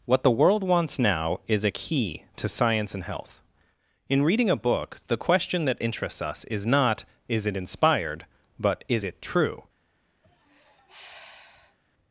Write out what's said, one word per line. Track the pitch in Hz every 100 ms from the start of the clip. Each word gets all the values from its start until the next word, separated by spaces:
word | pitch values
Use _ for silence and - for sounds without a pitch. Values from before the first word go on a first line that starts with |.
What | - 127
the | 131
world | 117 160 208
wants | 190 175 165 -
now | 113 82 82 90 -
is | 107
a | 101
Key | - - 156 101 - - -
to | 107
"Science | - 117 110 104
and | 98
Health." | 87 85 - - _ _ _ _ _ _ _
In | 135
reading | 147 214 233
a |
book, | 160 123 95 73 - -
the | 117
question | - 180 - 180
that | 147 120
interests | 117 - 92 -
us | 78 -
is | - 104
not, | 104 143 127 107 - _ -
"Is | 113 104
it | 95
inspired?" | 92 - 160 135 82 78 - _ _ -
but, | 104 - -
"Is | 117
it | 98 -
true?" | - 180 131 - - _ _ _ _ _ _ _ _ _ _ _ _ - - - - - - - _ _ _ _ _